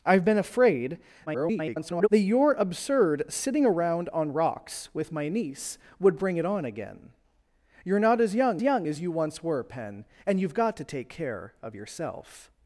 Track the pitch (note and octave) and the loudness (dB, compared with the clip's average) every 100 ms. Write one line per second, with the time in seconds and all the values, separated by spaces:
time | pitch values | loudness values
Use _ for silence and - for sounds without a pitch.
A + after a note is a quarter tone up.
0 | - F#3+ F3+ G#3+ - - B3 C3+ B2+ E3+ | 6 4 6 2 0 4 4 4 -2 -6
1 | _ - - D#3 E3 G3 D#3 C3+ D#3 E3+ | _ -10 -4 -2 -2 -2 -4 -6 -6 0
2 | G#3 G#3 F#3+ A#3+ D4 C4+ G3 E3+ - C#4 | 4 4 4 4 4 4 -2 -2 0 4
3 | F3+ C#3+ - - C#4 D4 C4 E3+ E3+ E3+ | 4 2 -4 -4 -2 2 4 4 0 -2
4 | F3 E3 D3+ C#3+ D#3+ - - - - - | -2 -2 -2 0 0 0 -12 -16 -10 -8
5 | D#3 D#3 D3 G#3+ D#3+ C3+ - - - _ | -6 -4 -2 -2 -4 -8 -12 -12 -20 _
6 | F#3+ E3+ F#3+ E3+ E3 G3+ C3 G#2+ G#2 G2+ | 2 4 -2 0 -2 -2 -4 -8 -12 -14
7 | - _ _ _ _ _ _ _ F3+ G3+ | -20 _ _ _ _ _ _ _ -2 2
8 | A3 A#3 A3+ G#3+ C4 F#3+ B3+ C4 D#3 D3+ | 4 4 2 2 0 2 0 0 -2 -4
9 | F3 E3 D#3 - E3 C#3+ A2+ B2+ G#2+ G2+ | -4 -2 -4 -4 -4 -4 -4 -12 -12 -12
10 | - _ - F#3+ F#3 D3 A3+ - C#3 C#3 | -18 _ -2 0 0 0 -2 -2 -10 -10
11 | A#2 - D3 G2+ F2+ _ - G2+ G#3+ - | -10 -8 -6 -6 -10 _ -14 -12 -14 -8
12 | D3 F2+ - - - _ | -8 -10 -16 -20 -20 _